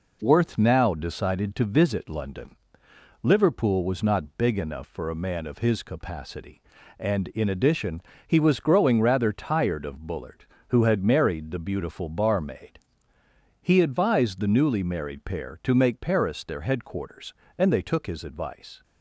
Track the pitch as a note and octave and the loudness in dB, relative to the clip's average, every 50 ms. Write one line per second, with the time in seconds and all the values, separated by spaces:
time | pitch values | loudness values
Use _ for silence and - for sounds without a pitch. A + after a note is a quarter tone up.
0 | _ _ _ _ G#2 A2+ D3 F3 E3+ - - - G#2+ A#2 B2 C3 B2 G#2 E2+ D#2 | _ _ _ _ 2 4 4 4 4 0 0 2 4 4 4 4 4 2 0 -2
1 | D#2+ E2+ - - G2+ F#2+ F#2+ F#2 G#2 G2+ G2+ - A#2+ G2+ G2 C#3+ F3 D3 A2+ - | -4 -6 -4 -2 -2 -2 0 -2 -4 -4 -2 -2 -2 2 4 2 2 2 0 -6
2 | - - D#2+ D2+ C2+ C#2 C2+ - A#1+ - - _ _ _ _ _ _ _ - - | -6 -6 -8 -8 -8 -8 -12 -14 -16 -16 -20 _ _ _ _ _ _ _ -20 -20
3 | - _ _ _ - A#2 F#3+ G#3 G#3 E3 - - A#2 G#2+ F#2+ F#2+ F2 F#2 F#2+ - | -20 _ _ _ 2 2 4 4 4 2 2 0 0 0 0 0 0 -2 -4 0
4 | G#2+ G#2 G#2 F#2+ D#2 D2 _ - A#2 B2 A2 G2 E2+ D#2 D2+ C2+ C#2+ _ _ - | 0 0 0 0 -2 -6 _ -2 -2 0 0 -2 -4 -4 -6 -8 -10 _ _ -6
5 | E2 D#2+ D#2+ D#2+ F2 F#2+ F2 E2+ D#2 D#2 C#2+ - A2+ A#2+ A#2 G#2 - - F#2 E2 | -6 -4 -4 -4 -4 -4 -4 -4 -6 -8 -8 -2 0 0 0 -2 -4 -10 -12 -10
6 | - - F2 D2+ C#2 - - - - - - _ _ _ _ - - - - - | -10 -10 -10 -10 -12 -12 -14 -14 -14 -16 -20 _ _ _ _ -20 -20 -20 -14 -6
7 | - G2+ G2+ G2+ F#2 - - A2 A2 G2+ F#2+ F#2 A#2 C#3+ E3 - - F#2 D#2+ E2+ | -4 -2 0 0 -2 -4 -2 -2 0 0 0 2 2 2 2 2 -4 -6 -6 -6
8 | _ - - - _ _ E3 D#3+ D3+ D#3 C#3 - _ D3+ E3 G3+ F3 C3+ A#2+ A2+ | _ -16 -20 -20 _ _ 2 4 4 4 2 2 _ 2 4 4 4 4 4 4
9 | A2 A#2+ C3 C3 A#2+ G#2+ G2+ - - - D#3 D#3+ C#3+ G2+ E2 D2+ C#2+ D2 C2+ C#2+ | 4 4 2 2 2 0 -2 -4 -6 -2 -2 0 0 0 -2 -2 -6 -8 -10 -10
10 | D#2+ D#2+ E2+ C#2+ A#1+ - - _ - _ _ _ _ _ - A#2+ A2+ A2+ A2 G2 | -8 -8 -8 -8 -8 -12 -20 _ -20 _ _ _ _ _ 2 4 4 4 4 4
11 | F#2+ G#2 B2+ D#3 D3 G#2+ F2 D#2+ D#2 D#2 E2+ F2 D#2+ F#2+ F#2+ G2 E2+ D#2+ - - | 4 4 4 4 4 2 0 -2 -6 -8 -8 -6 -4 -2 -2 -2 -2 -4 -6 -6
12 | F2+ D#2+ D#2+ F2+ G#2+ A2+ G#2+ F#2 D#2 C#2+ C2 - - - _ - _ _ _ _ | -6 -6 -2 0 0 2 2 0 -2 -6 -10 -14 -18 -20 _ -20 _ _ _ _
13 | _ _ _ _ _ _ _ _ _ _ _ _ _ - F#3 F#3 E3+ D3+ B2 - | _ _ _ _ _ _ _ _ _ _ _ _ _ 4 4 4 4 2 2 0
14 | F#3 A3+ - D#3 B2+ A2 F#2+ G2 G#2+ G2+ G#2 B2+ D3+ D3+ A#2+ G2+ F#2 F2 F2 E2 | 0 2 4 2 2 0 0 -2 0 2 4 4 4 2 2 0 -2 -2 -2 -4
15 | D2+ D2 C#2+ C#2+ _ - G2 D#2+ C2 C2 C2+ - - - B2+ B2+ C3 B2+ A2+ _ | -6 -6 -8 -10 _ -8 -6 -6 -6 -10 -14 -6 -2 2 4 4 4 2 0 _
16 | - D#3 F#3+ E3+ A2+ E2+ D2 - - - D#2 C#2+ D#2 G#2 C3 B2 - - - E2+ | -4 -2 0 0 0 -2 -4 -8 -10 -10 -10 -6 -4 -4 -4 -4 -6 -10 -10 -10
17 | C2+ - - - - - _ _ _ _ _ - F#3 G3+ C#3 F#2+ F2 - - E3 | -10 -10 -16 -18 -20 -20 _ _ _ _ _ 0 2 2 2 0 0 -2 -4 -4
18 | - - E2+ D#2+ - D2+ C#2+ D#2+ D#2+ C#2 - _ - - - - _ _ _ _ | -4 -6 -8 -8 -10 -12 -8 -8 -8 -8 -8 _ -20 -20 -20 -20 _ _ _ _